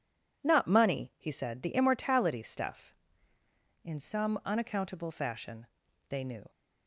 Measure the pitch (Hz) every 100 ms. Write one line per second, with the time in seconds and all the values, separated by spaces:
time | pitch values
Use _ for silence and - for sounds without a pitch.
0 | _ _ _ _ 285 302 - 208 220 139
1 | 123 _ 139 - 123 120 175 - 262 247
2 | - 262 185 123 - - 80 - - _
3 | _ _ _ _ _ _ _ _ 170 151
4 | - 214 214 214 - 220 226 202 190 170
5 | 165 - 135 113 - 113 117 _ _ _
6 | _ 139 131 113 - _ _ _